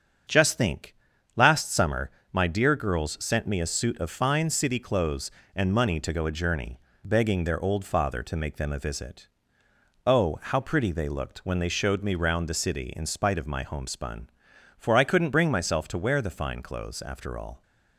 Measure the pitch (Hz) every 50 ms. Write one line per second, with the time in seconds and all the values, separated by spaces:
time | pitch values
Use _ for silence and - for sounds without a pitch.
0 | _ _ _ _ _ - - 147 156 - - - 127 87 67 - - - _ _
1 | _ _ _ _ _ _ _ 110 123 147 156 147 - - - - 95 76 67 62
2 | 69 - _ _ _ _ - 95 90 87 80 104 120 143 151 - - 104 87 82
3 | 76 76 - - - - 117 113 - - 104 90 82 82 - - - 117 - -
4 | 85 85 - - 127 131 143 151 160 160 - - - 131 123 120 - - 107 95
5 | 85 78 71 67 - - - - _ _ _ 90 98 92 98 117 123 107 82 78
6 | - - 78 82 80 80 78 78 87 87 85 71 58 58 64 - _ _ _ _
7 | - 98 104 113 117 110 98 90 85 85 80 - - 95 101 101 95 - - 87
8 | 73 69 64 60 - - - 80 78 73 - - 78 73 71 69 - 78 71 -
9 | 64 64 - - - _ _ _ _ _ _ _ _ _ _ _ _ _ _ _
10 | _ 120 131 127 98 80 78 - - - - 135 - - - 151 123 98 80 82
11 | 76 73 71 69 65 - - - _ 95 90 90 87 87 - - - 101 98 95
12 | 98 101 92 82 85 82 82 85 85 78 80 - - 92 80 69 64 65 - -
13 | 80 - - - - 101 98 82 67 76 71 67 65 - 76 71 65 - - -
14 | - 60 57 57 62 - _ _ _ _ - - - - _ _ - - 110 120
15 | 139 - - 180 170 147 120 156 170 160 127 90 85 - 90 78 73 - - 87
16 | 87 120 143 143 123 90 - - 78 67 62 60 58 - 69 58 53 55 - -
17 | - - 67 - - 69 60 57 53 53 - - _ _ _ _ _ _ _